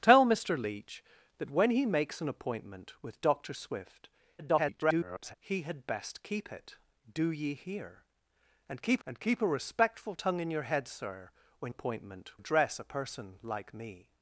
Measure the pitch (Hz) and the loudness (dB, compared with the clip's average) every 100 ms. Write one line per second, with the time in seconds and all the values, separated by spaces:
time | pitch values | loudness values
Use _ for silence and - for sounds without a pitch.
0 | - 269 247 226 - 156 107 104 - - | 12 10 10 4 2 0 -2 -6 -12 -18
1 | _ - _ _ 165 143 233 240 269 160 | _ -20 _ _ -2 2 4 4 2 2
2 | 151 - 151 - 135 113 98 95 - - | 0 -2 -6 -4 -4 -6 -6 -14 -16 -14
3 | 117 - 156 139 - 135 - 107 90 - | -14 0 2 2 -2 -12 -8 -8 -8 -20
4 | - _ _ - 147 160 147 - 156 160 | -20 _ _ -18 2 2 2 2 2 2
5 | 175 180 - - - 196 151 151 - 107 | -2 -10 -12 -18 -6 -6 -4 -8 -6 -6
6 | - - - 208 - 90 - - _ _ | -6 -14 -6 -6 -6 -14 -14 -20 _ _
7 | 117 131 165 156 147 143 185 196 90 - | -12 -2 -2 -2 -4 -6 -8 -10 -10 -16
8 | _ _ _ _ _ _ - 143 - 254 | _ _ _ _ _ _ -14 -6 0 0
9 | - - 214 240 202 135 - - 226 - | 0 -4 -2 2 2 0 -2 2 2 2
10 | - 175 190 175 165 156 127 147 127 - | -10 -4 -2 0 -2 -4 0 -2 -2 -10
11 | 104 95 90 _ _ _ 123 - 127 110 | -8 -8 -14 _ _ _ -10 -6 -6 -6
12 | 101 95 - - 101 156 143 - 113 143 | -10 -14 -16 -18 2 4 4 -2 -8 -8
13 | 131 - 101 92 113 107 98 107 113 90 | -6 -10 -14 -12 -8 -8 -8 -12 -12 -14
14 | - _ | -20 _